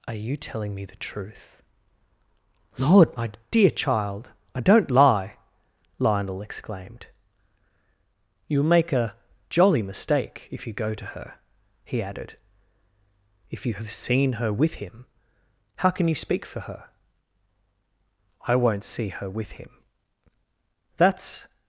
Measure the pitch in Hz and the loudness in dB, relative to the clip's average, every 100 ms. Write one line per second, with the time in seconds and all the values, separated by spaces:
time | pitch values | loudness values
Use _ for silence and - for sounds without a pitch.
0 | - 110 107 147 - 113 104 98 98 - | -8 -8 -6 -6 -6 -6 -6 -6 -10 -12
1 | - 104 98 - - _ _ _ _ _ | -10 -10 -10 -14 -20 _ _ _ _ _
2 | _ _ _ _ _ _ _ - 135 196 | _ _ _ _ _ _ _ -2 6 8
3 | 165 - 113 - _ 226 190 - - 113 | 6 4 -8 -8 _ 4 4 2 -2 0
4 | 104 101 123 _ _ - 151 220 165 123 | -2 -8 -12 _ _ 0 6 6 6 6
5 | 139 104 95 - _ _ _ _ _ _ | 6 6 -2 -16 _ _ _ _ _ _
6 | 123 101 98 95 104 - - 95 95 113 | 0 0 -2 -8 -8 -10 -10 -12 -12 -18
7 | - _ _ _ _ _ _ _ _ _ | -20 _ _ _ _ _ _ _ _ _
8 | _ _ _ _ _ 143 151 170 165 131 | _ _ _ _ _ 0 4 2 2 -2
9 | 113 - _ _ _ - 196 143 98 - | -2 -8 _ _ _ 2 4 4 -2 -6
10 | - 147 - - - 123 - 104 110 107 | -2 -2 -2 -14 -14 -12 -10 -6 -6 -6
11 | - - - - _ _ _ _ - 123 | -10 -12 -14 -18 _ _ _ _ -8 -6
12 | 98 98 - - _ _ _ _ _ _ | -6 -10 -12 -16 _ _ _ _ _ _
13 | _ _ _ _ _ - 127 101 110 - | _ _ _ _ _ -8 -6 -6 -4 0
14 | - 127 139 113 113 104 160 - 92 110 | 2 2 2 0 -2 0 0 -2 -14 -14
15 | - _ _ _ _ _ _ - 185 - | -20 _ _ _ _ _ _ -2 -2 2
16 | 170 156 - 185 - 110 104 95 - _ | -2 -2 -2 -4 -4 -12 -10 -14 -18 _
17 | _ _ _ _ _ _ _ _ _ _ | _ _ _ _ _ _ _ _ _ _
18 | _ _ _ _ - 127 120 101 - - | _ _ _ _ 0 2 2 0 -4 -4
19 | 107 - 98 101 110 - - _ _ _ | -4 -6 -8 -6 -8 -12 -18 _ _ _
20 | _ _ _ _ _ _ _ _ _ - | _ _ _ _ _ _ _ _ _ 2
21 | 190 190 - - - _ | 2 2 -6 -6 -12 _